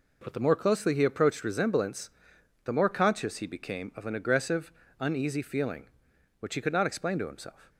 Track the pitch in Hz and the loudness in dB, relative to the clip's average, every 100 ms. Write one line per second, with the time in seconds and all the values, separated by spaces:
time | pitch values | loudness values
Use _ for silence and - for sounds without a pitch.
0 | _ _ - - 135 156 202 208 170 143 | _ _ -10 0 2 4 4 2 2 4
1 | 139 - 151 - 113 101 214 123 101 - | 2 6 2 4 -4 0 2 2 0 -4
2 | - _ - - _ _ - 123 196 - | -14 _ -20 -20 _ _ -4 0 0 4
3 | 190 214 107 - 98 90 - 92 95 - | 2 2 -4 -6 -8 -8 -6 -6 -6 -8
4 | 107 110 104 131 - 165 160 _ _ _ | -6 -4 2 2 2 -4 -4 _ _ _
5 | 135 151 147 143 - 135 131 76 69 _ | -2 0 -2 -4 -4 -2 -2 -6 -12 _
6 | _ _ _ _ 107 147 151 170 185 - | _ _ _ _ -6 -4 0 0 0 -2
7 | 170 185 85 71 - - - | -2 -2 -4 -8 -16 -18 -20